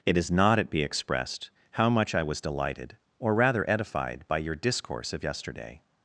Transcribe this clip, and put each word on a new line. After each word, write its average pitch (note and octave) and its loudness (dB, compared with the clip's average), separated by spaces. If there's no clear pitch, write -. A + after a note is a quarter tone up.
It F2 4
is E2+ 0
not G2 6
at G2+ 0
be E2 0
expressed - -4
how A2+ 2
much A2 2
I E2+ 2
was D2+ -4
delighted, C#2 -6
or A2 0
rather A#2+ 2
edified, C#2+ -2
by D#2 0
your D#2+ -2
discourse D2 -4
of D#2 -8
yesterday. B1 -8